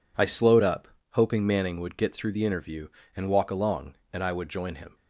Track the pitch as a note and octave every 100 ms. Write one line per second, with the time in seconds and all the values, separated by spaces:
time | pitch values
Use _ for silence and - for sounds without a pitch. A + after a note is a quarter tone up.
0 | _ - G2+ - A#2 A2+ G2+ E2 _ _
1 | _ - A2+ A2+ G2+ G2+ F#2 E2+ F2 -
2 | A2 - A2 G2+ A2 F2+ D#2 D#2 D2+ _
3 | _ - F#2+ G2 F#2 F#2+ G#2+ D#2+ C#2 -
4 | _ F#2 F#2 F2 E2+ F#2+ F2+ - F2 _